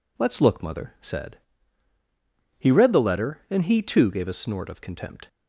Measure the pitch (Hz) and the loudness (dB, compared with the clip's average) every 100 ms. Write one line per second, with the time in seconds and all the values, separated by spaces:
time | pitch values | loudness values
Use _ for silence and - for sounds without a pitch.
0 | _ _ 254 - 135 - 80 78 - _ | _ _ -4 2 2 2 -8 -8 -12 _
1 | - 76 - - _ _ _ _ _ _ | -10 -10 -10 -18 _ _ _ _ _ _
2 | _ _ _ _ _ _ 131 131 247 180 | _ _ _ _ _ _ 2 6 6 4
3 | 107 90 120 - _ 196 170 226 - - | 2 -2 -4 -8 _ -4 0 0 2 2
4 | 110 95 90 90 - 98 87 - - 90 | 2 0 -6 -6 -8 -8 -10 -12 -14 -12
5 | 82 - - _ | -12 -14 -20 _